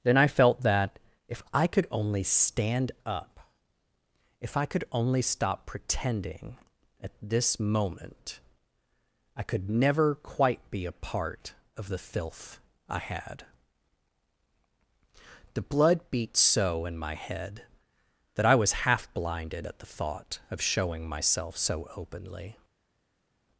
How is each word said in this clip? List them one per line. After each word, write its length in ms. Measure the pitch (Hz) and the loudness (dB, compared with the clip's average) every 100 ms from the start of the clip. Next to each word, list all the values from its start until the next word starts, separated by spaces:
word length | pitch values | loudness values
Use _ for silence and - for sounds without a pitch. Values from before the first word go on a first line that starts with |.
Then 140 | 127 131 | 6 6
I 100 | 143 | 6
felt 340 | - 123 120 | 8 6 6
that 380 | 120 101 98 - - _ - | 4 4 2 -4 -20 _ -12
if 160 | 117 - | -12 -4
I 140 | 139 170 | 0 2
could 200 | 208 170 | 2 0
only 320 | 110 107 104 | -2 0 0
stand 680 | 92 - - - 107 123 127 - | 0 2 2 0 0 0 -2 -4
up, 340 | - 92 - - - _ _ _ _ _ _ _ _ _ | -6 -6 -8 -20 -20 _ _ _ _ _ _ _ _ _
if 180 | 117 143 | -4 -2
I 80 | |
could 200 | 143 180 - | 0 -2 -2
only 300 | 120 120 127 | 0 2 2
stop 440 | 120 - 98 92 | 0 0 -2 -2
pretending 920 | - 104 - - 131 110 90 82 - 123 _ _ _ _ | -6 -12 -2 -2 0 -2 -4 -10 -14 -16 _ _ _ _
at 100 | - _ | -14 _
this 380 | 104 113 - - | -2 0 0 0
moment! 800 | 104 107 98 85 90 - - - _ _ _ _ _ _ _ _ _ | 0 2 0 -4 -14 -14 -16 -16 _ _ _ _ _ _ _ _ _
I 80 | 135 | -8
could 260 | - 104 95 | -4 -4 0
never 460 | 113 135 147 151 | 2 4 4 2
quite 440 | 143 - - 131 - - | 0 -8 2 2 2 -6
be 160 | 101 | -6
a 60 | 87 | -6
part 600 | - - 104 82 - - - _ - | -8 -6 -4 -4 -6 -16 -18 _ -12
of 100 | 98 | -8
the 100 | 92 | -8
filth 600 | - 107 80 - - - _ _ - | -4 -6 -6 -10 -18 -20 _ _ -8
I 100 | - | -8
had. 460 | - 87 - - - _ _ _ _ _ _ _ _ _ _ _ _ _ _ _ _ - - - - | -6 -8 -8 -14 -16 _ _ _ _ _ _ _ _ _ _ _ _ _ _ _ _ -20 -20 -20 -10
The 80 | - | -8
blood 400 | - 143 156 175 - | -2 4 4 4 0
beat 240 | 123 113 | -4 -2
so 500 | - - - 95 82 | 2 4 4 2 0
in 120 | 85 82 | -4 -6
my 180 | 78 | -6
head 480 | 78 - 90 92 104 - - _ _ _ _ _ | -8 -8 -8 -8 -12 -18 -20 _ _ _ _ _
that 120 | - 107 | 0 4
I 80 | |
was 300 | 127 101 - | 6 4 0
half 280 | 127 123 - | 0 0 0
blinded 540 | - 85 82 80 82 80 | -6 -4 -4 -6 -8 -8
at 140 | - | -12
the 60 | - | -16
thought 540 | - 76 73 - - - | -6 -6 -6 -10 -14 -10
of 120 | 92 | -6
showing 440 | - - 90 82 82 | -2 0 -2 -4 -6
myself 500 | 76 - - 82 - | -2 -2 -2 -4 -4
so 320 | - 78 - | -2 -2 -6
openly. 640 | - 85 92 92 90 95 - _ _ _ _ _ _ _ _ _ | -12 -12 -12 -12 -12 -12 -16 _ _ _ _ _ _ _ _ _